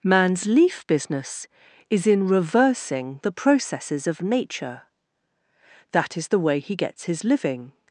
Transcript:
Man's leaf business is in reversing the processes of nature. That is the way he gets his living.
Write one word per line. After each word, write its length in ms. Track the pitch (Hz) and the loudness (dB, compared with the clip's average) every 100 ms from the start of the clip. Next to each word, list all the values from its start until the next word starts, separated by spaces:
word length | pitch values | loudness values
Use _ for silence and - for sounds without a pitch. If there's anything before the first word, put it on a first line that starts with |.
Man's 440 | 190 185 185 180 208 | 4 4 4 0 2
leaf 400 | 240 359 - - | 4 4 0 -2
business 600 | 151 - 139 135 - - _ _ _ _ | -2 0 -6 -6 -16 -16 _ _ _ _
is 160 | 208 214 | 0 2
in 200 | 202 190 | 2 4
reversing 920 | 190 165 226 262 247 - 131 127 139 | 2 2 4 4 0 -4 -6 -6 -6
the 100 | 208 | -8
processes 760 | 180 277 285 - 151 - 147 170 | 0 2 2 0 -10 -6 -4 -4
of 120 | 156 | -4
nature. 640 | 180 254 - - 131 123 _ _ _ _ _ _ _ _ _ - _ | -2 -2 -4 -8 -10 -12 _ _ _ _ _ _ _ _ _ -20 _
That 260 | 175 - 170 | -2 0 -8
is 120 | 156 | -2
the 120 | 208 | 0
way 180 | 160 143 | 2 0
he 160 | 135 | -2
gets 320 | 196 165 - | -6 -6 -6
his 200 | - 165 | -8 -4
living. 500 | 214 285 151 127 123 _ _ | -2 0 -2 -6 -12 _ _